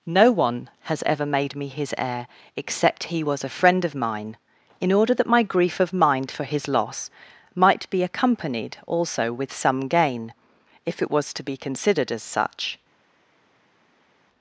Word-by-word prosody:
No 195 +8 +7
one 120 - -1
has 160 -2 -3
ever 150 -1 0
made 140 -1 -1
me 140 0 -6
his 140 0 -6
heir 120 -1 -4 0.3
except 170 - 0
he 160 - -1
was 145 -2 -2
a 135 - -4
friend 180 +4 +4
of 170 -4 -2
mine, 110 -4 -4 0.4
in 185 +1 +1
order 220 +5 +5
that 245 -1 +2
my 240 - +7
grief 180 -3 +1
of 180 -2 +2
mind 145 -7 +3
for 150 - -6
his 145 0 -4
loss 135 - -1 0.4
might 185 +2 +4
be 185 - 0
accompanied 180 - -1
also 165 -9 -1
with 135 +2 -6
some 135 0 0
gain, 130 -9 +1 0.5
if - - -5
it - - -1
was 150 -1 0
to - - -7
be 140 -2 -6
considered 140 - 0
as 110 -2 -7
such. - - -3
145 Hz, 165 wpm, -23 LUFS, 135-180 Hz, 0.5 s, No